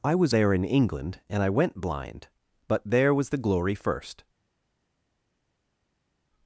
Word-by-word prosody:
"I 150 +5 +2
was 175 -7 +3
there 110 -5 +4
in 95 0 0
England 95 - 0
and 100 -1 -2
I 95 - +1
went 155 - +1
blind." 70 -8 -8 0.4
"But - - 0
there 130 +6 +4
was 140 -2 -1
the 145 - -2
glory 100 -5 0
first. 100 - -6
105 Hz, 140 wpm, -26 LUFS, 95-140 Hz, 0.4 s, there